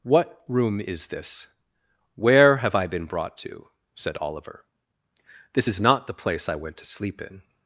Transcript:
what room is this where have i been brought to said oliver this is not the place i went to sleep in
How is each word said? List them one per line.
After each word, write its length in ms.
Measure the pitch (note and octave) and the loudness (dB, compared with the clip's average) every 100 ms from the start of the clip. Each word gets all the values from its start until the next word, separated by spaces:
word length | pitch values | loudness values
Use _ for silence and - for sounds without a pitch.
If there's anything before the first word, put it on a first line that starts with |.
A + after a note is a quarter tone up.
what 400 | B2 D#3 - - - | 4 2 2 -10 -4
room 340 | B2 A#2 G2+ | 0 0 -2
is 260 | G2+ F2 - | -4 -8 -8
this 400 | D2+ - - - _ _ _ _ _ _ | -10 -8 -12 -14 _ _ _ _ _ _
where 420 | - A2+ C3+ C#3+ C3+ | 0 6 8 8 6
have 180 | A#2 | 0
i 120 | G2+ F#2 | 0 -2
been 180 | F2 | -6
brought 320 | E2 F2 D#2 - | -6 -6 -6 -10
to 300 | - - _ _ _ | -16 -16 _ _ _
said 240 | - - D2+ | -10 -10 -6
oliver 480 | D2+ D#2 - - _ _ _ _ _ _ _ - _ | -8 -8 -14 -20 _ _ _ _ _ _ _ -20 _
this 140 | - A#2 | -2 -2
is 140 | F#2 | 2
not 260 | A2+ C3+ - | 2 2 -2
the 60 | |
place 360 | G#2 G#2 E2 - | -8 -6 -4 -6
i 60 | |
went 220 | D#2 D#2+ D#2+ | -6 -10 -14
to 80 | |
sleep 360 | - - G#2 - | -14 -8 -8 -8
in 220 | - F#2+ _ _ | -18 -18 _ _